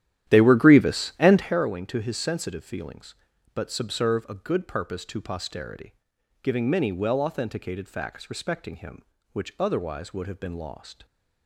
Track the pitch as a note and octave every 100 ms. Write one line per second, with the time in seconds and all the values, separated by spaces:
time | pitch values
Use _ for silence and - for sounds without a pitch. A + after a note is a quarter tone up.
0 | _ _ _ A2 A2+ A#2 D#3 C#3+ E2 -
1 | - - E3 G3 - F3 C3+ F2+ F#2+ B2
2 | A2 A2 - E3+ - E2+ - F#2 D2+ -
3 | - - _ _ _ - G#2 - A2 -
4 | A#2 A#2 - G2 - F3+ - G#2+ F2+ F#2
5 | - A2 - F#2 - - B1 - - _
6 | _ _ _ _ C3 A#2+ A#2 F#3 A#2+ F2+
7 | G2+ C3+ D3+ - A2+ - - F#2 F#2 -
8 | B1 - - - - E3 - - - -
9 | _ _ _ G2+ F#2 - G3+ C3+ E2+ D2
10 | F2 F#2+ F2+ F#2 F#2 E2+ D#2 - - -
11 | - _ _ _